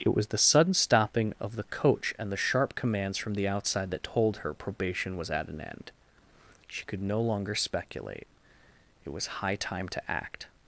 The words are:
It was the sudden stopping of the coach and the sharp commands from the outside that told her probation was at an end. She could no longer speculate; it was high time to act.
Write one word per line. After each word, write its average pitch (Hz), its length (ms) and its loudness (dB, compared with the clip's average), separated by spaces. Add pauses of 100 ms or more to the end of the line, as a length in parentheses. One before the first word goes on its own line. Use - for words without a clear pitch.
It 107 120 4
was 107 120 2
the 110 120 -2
sudden 170 340 6
stopping 110 640 4
of 107 160 -6
the 107 100 -4
coach - 520 2
and 104 140 -4
the 98 60 -2
sharp - 360 2
commands 98 460 0
from 107 160 -4
the 101 120 2
outside 98 440 -2
that - 120 -4
told 110 360 2
her 76 160 -6
probation 92 640 -4
was 80 120 -6
at 80 200 -2
an 78 100 -8
end. - 320 -12 (760)
She - 180 -10
could 98 180 -4
no 104 180 2
longer 104 340 0
speculate; - 760 -4 (760)
it 71 80 -6
was 82 140 -6
high 101 300 -4
time 92 320 -4
to - 180 -6
act. - 400 -6 (200)